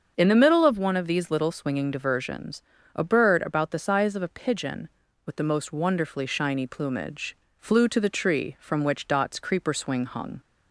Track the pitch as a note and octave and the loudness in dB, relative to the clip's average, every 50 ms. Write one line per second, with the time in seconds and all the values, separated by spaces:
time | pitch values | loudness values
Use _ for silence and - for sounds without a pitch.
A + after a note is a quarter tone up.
0 | _ _ _ - F3 F#3+ G#3+ A#3 C4 D#4 E4 E4+ E4 D4+ A#3+ G3+ F#3+ F#3+ F#3 F#3 | _ _ _ 2 4 6 8 8 8 8 6 6 6 4 4 2 0 0 0 0
1 | F3 E3 E3+ F3+ F3 - D#3 D3+ D#3 D#3+ E3+ - - D3 C#3 C#3 C#3 C#3 C#3 C#3 | -2 0 -2 -2 0 0 -2 0 0 -2 -2 -2 -4 -2 -2 0 -2 -2 -4 -2
2 | C3 C3+ B2+ B2 B2+ - C2+ - - - - - _ _ _ _ _ _ _ - | -2 0 0 0 -2 -6 -10 -10 -10 -12 -14 -16 _ _ _ _ _ _ _ -6
3 | E3 E3+ A3+ A#3 A#3 G#3 F3+ D#3+ - D#3 - D#3 D#3+ - - D#3+ - - G3 G3 | 0 2 4 4 6 6 4 2 0 -2 -2 -2 -2 -2 -4 -6 -2 0 0 2
4 | G#3 G#3 G3 G3+ F3+ E3+ _ - - B3+ A#3+ F3+ - C3+ - - D#3+ - _ _ | 0 0 -2 -4 -8 -8 _ -6 -4 -4 -4 -2 -4 -8 -8 -10 -12 -14 _ _
5 | _ _ _ _ _ - - - D#3 D3+ D3+ D3+ - - - D3+ E3 F#3 F#3+ E3+ | _ _ _ _ _ -12 -6 -4 -2 0 0 -2 -2 -6 -4 -2 0 0 0 0
6 | D#3+ - - C#3 C3+ C3 - - D3+ C#3+ C#3 C3+ C3 B2+ - - D3 C#3 B2+ G#2 | -2 -4 -4 -6 -6 -4 -4 -2 -2 0 0 -2 -4 -6 -6 -6 -4 -4 -2 -4
7 | D#2 - D3 D3+ - - - _ _ _ _ _ - - A3 A#3 A#3+ A3+ - A#3+ | -6 -8 -10 -10 -12 -12 -12 _ _ _ _ _ -2 2 4 4 4 4 2 0
8 | G3+ G3+ - - - F#3+ D#3+ C3 - - - _ - - D#3 D3+ D3 C#3+ C#3+ - | 0 0 -2 0 0 0 0 0 -2 -6 -10 _ -6 -4 -2 0 2 0 0 -2
9 | - - D3 C#3 C3 - - - - - F#3 F3+ _ D#3 C#3+ - - - C3+ B2 | -2 -2 0 0 0 -2 -6 -12 -4 -2 -4 -2 _ -2 -4 -4 -4 -4 -2 -2
10 | B2 B2 - A#2 - - - C3 _ _ _ _ _ _ | -4 -4 -6 -10 -10 -10 -12 -14 _ _ _ _ _ _